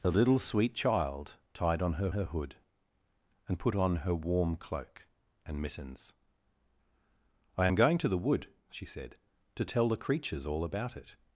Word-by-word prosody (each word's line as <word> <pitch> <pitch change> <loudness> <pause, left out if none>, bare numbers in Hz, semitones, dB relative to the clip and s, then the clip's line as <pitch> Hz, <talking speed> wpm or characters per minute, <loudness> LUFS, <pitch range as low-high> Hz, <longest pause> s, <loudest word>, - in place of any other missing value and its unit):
THE 90 - +2
little 120 +8 +6
sweet 115 -1 +3
Child 70 +1 0 0.2
tied 85 +1 0
on 90 -2 +1
her 95 +3 -1
her 100 +1 -2
hood, 75 -7 -6 0.9
and 90 - -2
put 115 +1 +1
on 95 -3 +2
her 90 0 -1
warm 85 0 0
cloak - - -9 0.4
and 75 -1 -6
mittens. 70 -3 -9 1.4
"I 95 0 +5
am 95 0 +5
going 120 - +6
to 165 - +1
the 90 -2 0
wood," - - +1 0.2
she - - -10
said, - - -9 0.4
"to - - -1
tell 115 -1 +2
the 115 - +1
creatures 135 - -2
all 75 +3 -2
about 80 - -5
it. - - -17
90 Hz, 170 wpm, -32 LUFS, 80-105 Hz, 1.4 s, little